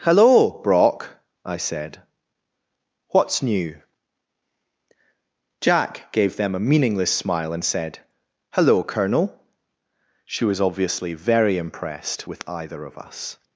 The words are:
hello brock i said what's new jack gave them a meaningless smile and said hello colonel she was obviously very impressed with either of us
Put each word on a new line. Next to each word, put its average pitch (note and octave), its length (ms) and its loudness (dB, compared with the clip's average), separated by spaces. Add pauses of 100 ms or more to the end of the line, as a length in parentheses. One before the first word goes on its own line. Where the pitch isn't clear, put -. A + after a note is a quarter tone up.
hello G3 460 6
brock - 680 2 (280)
i F2+ 120 -6
said D#2 440 -8 (1080)
what's - 340 0
new F2+ 400 -4 (1800)
jack - 540 0
gave G2+ 240 2
them G2 180 -2
a F#2 60 -4
meaningless A2+ 520 2
smile E2 400 -2
and E2+ 120 -6
said E2 340 -6 (520)
hello C3 340 2
colonel A#2 560 -2 (840)
she - 200 -4
was G2 160 0
obviously F2+ 540 -2
very G#2+ 420 2
impressed E2 720 -8
with E2+ 200 -12
either D#2+ 380 -10
of - 140 -16
us - 400 -16 (160)